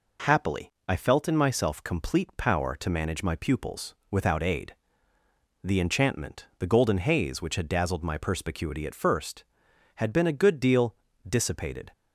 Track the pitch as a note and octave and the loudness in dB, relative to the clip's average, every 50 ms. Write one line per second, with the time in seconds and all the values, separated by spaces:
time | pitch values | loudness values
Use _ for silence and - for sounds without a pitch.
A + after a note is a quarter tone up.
0 | _ _ _ - - - D3 D3+ _ - D2 - - - _ _ _ - F#2 - | _ _ _ -4 2 4 4 4 _ -2 -4 -4 -8 -12 _ _ _ -2 -2 0
1 | - - B2+ D3 - - D#3+ D#3 C#3+ C3+ B2 - - D#2 D2+ - _ - F2 E2+ | 4 4 4 4 4 0 2 2 2 2 2 0 -2 -2 -2 -4 _ -6 -6 -4
2 | - - - F#3+ F#3+ - _ - - B2 G2 D#2 C2+ B1+ C2 - - F#2+ F2 D#2+ | -4 0 0 0 0 0 _ -4 0 2 2 2 0 -2 -4 -4 -4 -2 -2 0
3 | D#2+ D#2+ D#2+ - - F2+ E2 - - - C3+ - - - - - - - _ _ | -2 -2 -4 -2 -2 -2 -2 -2 0 0 0 0 -2 -10 -10 -10 -12 -14 _ _
4 | _ _ - G2 - F#2+ D#2 D#2 D#2+ F#2 F2 C2+ - - - _ _ _ _ _ | _ _ -4 0 2 2 0 0 0 -2 -2 -4 -6 -12 -20 _ _ _ _ _
5 | _ _ _ _ _ _ _ _ _ _ _ _ - F2+ G2 F#2+ F2 E2+ - - | _ _ _ _ _ _ _ _ _ _ _ _ -4 0 2 2 2 2 2 2
6 | C#3 C3+ - - C#2+ - - - - _ _ _ G2 F2 A2+ A2+ B2+ A2 G2+ F#2 | 0 0 0 -4 -10 -10 -12 -16 -20 _ _ _ -2 4 4 4 6 4 2 2
7 | F2 C3+ E3+ D3 F#2 C2+ B1+ - F2 D#2+ - G2 E2+ D2 F#2 F2 F2 F2 F#2 E2 | 2 2 2 2 0 -2 -4 -6 -8 -6 -4 -4 -2 0 0 0 2 0 -2 -4
8 | D#2+ E2 D2+ D#2 - - F#2 - - E2 D2 - - D2+ C#2 D2+ D2+ C#2 - - | -4 -4 -6 -4 -2 -4 -4 -4 -4 -8 -6 -6 -6 -6 -4 -6 -8 -8 -8 -2
9 | - F3+ A#2+ D#2 - - - - _ _ _ _ _ _ _ _ _ _ _ - | 0 0 0 0 -4 -10 -16 -16 _ _ _ _ _ _ _ _ _ _ _ -4
10 | A2+ A2 G#2+ E3 E3+ E3+ D3 C3 G3 G3+ F3 B2+ C3 C3 B2+ B2 A#2+ A#2 _ _ | -4 0 2 2 2 2 2 4 4 4 4 4 4 4 6 6 4 2 _ _
11 | _ _ _ _ _ F#2 A#2+ A#2+ - - E2+ - - D2 B1+ B1+ - - _ _ | _ _ _ _ _ -2 0 0 0 0 -4 -4 -6 -6 -6 -8 -12 -14 _ _
12 | _ _ | _ _